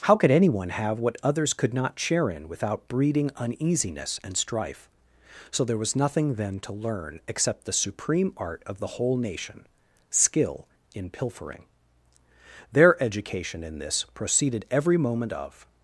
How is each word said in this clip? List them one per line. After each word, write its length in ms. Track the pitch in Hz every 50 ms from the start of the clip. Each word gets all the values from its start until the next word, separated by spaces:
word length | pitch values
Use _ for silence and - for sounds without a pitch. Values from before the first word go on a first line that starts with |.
| -
How 100 | - 214
could 160 | 214 - 139
anyone 380 | 131 165 196 175 117 98 92 90
have 300 | - - 110 107 110 113
what 180 | 117 120 - -
others 320 | - 135 147 160 156 139 -
could 220 | - - 117 120
not 240 | 131 127 131 - -
share 280 | - - 165 170 160 107
in 180 | 82 76 76 78
without 380 | 82 - - 104 107 - _
breeding 420 | _ 123 127 139 147 143 147 147 139 -
uneasiness 840 | - 123 117 123 - 151 165 175 - - 90 76 69 65 - - - -
and 100 | 98 92
strife? 540 | - - - 120 110 101 71 67 - - _ _ _ _ _ _ _ _ - - - - -
So 120 | - -
there 140 | 135 113 117
was 180 | 107 110 - -
nothing 420 | 131 139 143 - 160 151 147 123
then 220 | 104 107 98 98 98
to 120 | - -
learn 480 | 101 104 110 113 110 98 80 73 73 82 _ -
except 380 | 110 - - 120 110 - _
the 60 | - -
supreme 580 | - - 101 - - - - 160 180 190 185 - -
art 240 | 98 85 82 - -
of 140 | - 101 -
the 160 | 101 95 -
whole 220 | - 120 123 131 127
nation, 480 | 120 107 82 - - - - - - _ _ _ _ _ _ _ _ _
skill 580 | - - - - - 160 131 87 69 - - _ _ _ _ _ -
in 160 | 107 92 87
pilfering. 540 | - - 135 120 - - 78 73 - - - _ _ _ _ _ _ _ _ _ _ _ _ _ _ _ - - - - - _
Their 300 | - 139 165 180 170 -
education 600 | 135 113 98 104 101 - - 92 85 - - 82
in 160 | 82 80 78 76
this 280 | 73 76 - - - - _
proceeded 500 | - 107 101 - - 151 139 120 107 - _
every 260 | 123 143 147 175 175
moment 380 | 170 147 120 117 117 117 110 -
of 320 | 71 71 71 - - - _ _ _